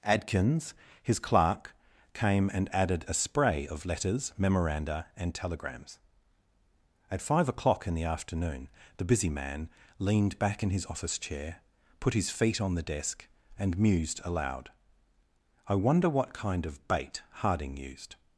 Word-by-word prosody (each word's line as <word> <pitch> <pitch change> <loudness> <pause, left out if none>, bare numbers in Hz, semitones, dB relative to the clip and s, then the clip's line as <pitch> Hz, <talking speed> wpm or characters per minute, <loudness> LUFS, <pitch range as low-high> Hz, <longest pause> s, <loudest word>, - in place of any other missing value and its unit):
Adkins, 110 - +2 0.3
his - - +1
clerk, - - +3 0.4
came 100 -1 +3
and 95 0 0
added 95 -3 +1
a - - -4
spray 70 0 +3
of 75 +4 -9
letters, 95 - -1
memoranda 80 -5 +1
and 85 -2 -5
telegrams. - - -7 1.1
At - - -3
five - - +3
o'clock - - +2
in 85 - -1
the 80 0 -2
afternoon 80 -4 -4 0.3
the 95 - -4
busy 105 -4 +4
man 70 +2 -6 0.3
leaned 100 0 +2
back 105 +1 0
in 100 - +1
his 95 -2 -1
office - - -3
chair, 75 +3 -8 0.4
put - - +1
his - - +1
feet 115 0 +2
on 95 -3 0
the 85 - -2
desk 75 -3 -4 0.3
and 95 -3 0
mused 90 -7 +3
aloud: 70 -7 -4 1.0
"I 100 - +2
wonder 150 - +5
what 135 -4 +1
kind 90 -6 -3
of 70 -3 -10
bait - - -2
Harding 70 -2 -2
used." 65 -1 -12
90 Hz, 145 wpm, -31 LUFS, 80-100 Hz, 1.1 s, wonder